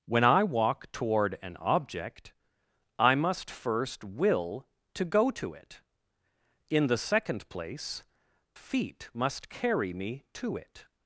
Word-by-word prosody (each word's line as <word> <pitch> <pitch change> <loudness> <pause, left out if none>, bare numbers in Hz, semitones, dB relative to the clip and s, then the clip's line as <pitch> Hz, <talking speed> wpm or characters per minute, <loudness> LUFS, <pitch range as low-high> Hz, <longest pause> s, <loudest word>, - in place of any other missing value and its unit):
When 120 +1 +4
I 125 +12 +9
walk 115 - +1
toward 105 -5 +1
an 90 -3 -10
object, - - -2 0.6
I 125 +1 +8
must 175 +7 0
first 115 +2 -3
will 120 - 0 0.3
to 185 - -1
go 210 +8 +4
to - - -7
it; - - -19 0.9
in 150 -2 +4
the 120 -2 +3
second 215 - 0
place, - - -7 0.5
feet 260 -5 -5
must 130 +3 -2
carry 220 - 0
me 105 +9 -7
to - - -4
it. - - -15
130 Hz, 130 wpm, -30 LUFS, -, 0.9 s, I